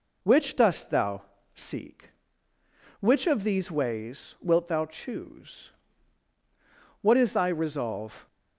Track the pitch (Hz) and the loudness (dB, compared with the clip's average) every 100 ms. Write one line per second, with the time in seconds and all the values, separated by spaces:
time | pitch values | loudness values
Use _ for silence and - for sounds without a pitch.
0 | _ _ 180 277 311 - 220 156 - 143 | _ _ 4 4 4 2 2 2 -2 0
1 | 101 98 - _ _ - - 131 - _ | 0 -4 -12 _ _ -18 -10 -8 -10 _
2 | - _ _ _ _ _ _ _ - _ | -20 _ _ _ _ _ _ _ -20 _
3 | 196 277 349 254 202 190 175 151 127 110 | 2 2 2 0 0 -2 -2 -2 -2 -2
4 | 110 135 - - 175 170 170 160 156 - | -8 -12 -18 -8 2 2 2 -4 -4 -8
5 | - 202 - - - - - _ _ _ | -10 -8 -10 -18 -20 -20 -20 _ _ _
6 | _ _ _ _ _ _ _ _ _ _ | _ _ _ _ _ _ _ _ _ _
7 | 208 247 240 208 180 160 160 143 117 101 | 4 4 4 2 0 0 -2 -2 -4 -4
8 | 110 - - _ _ | -8 -14 -20 _ _